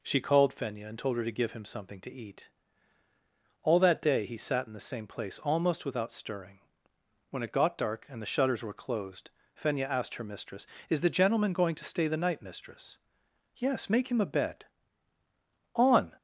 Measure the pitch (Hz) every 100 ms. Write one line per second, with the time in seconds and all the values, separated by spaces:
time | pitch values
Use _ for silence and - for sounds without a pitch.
0 | - 139 - 143 139 - 117 104 107 110
1 | 135 120 113 110 117 117 104 113 95 98
2 | - 131 107 - - _ _ _ _ _
3 | _ _ _ _ _ _ 156 175 180 165
4 | 151 131 101 113 - 127 117 107 - 120
5 | 110 - 104 - 147 165 175 165 139 123
6 | 113 - - 101 95 98 _ _ _ _
7 | _ _ _ 131 117 135 160 - 117 113
8 | - 123 107 - 131 117 113 - - 113
9 | 95 95 - _ _ - 156 143 135 131
10 | 120 - 107 104 - 98 - - - 151
11 | 170 123 190 220 208 180 170 156 - -
12 | 160 156 180 165 98 - - - - -
13 | _ _ _ _ _ _ 254 262 - 226
14 | 254 240 175 147 101 - - _ _ _
15 | _ _ _ _ _ _ _ - 262 226
16 | 85 -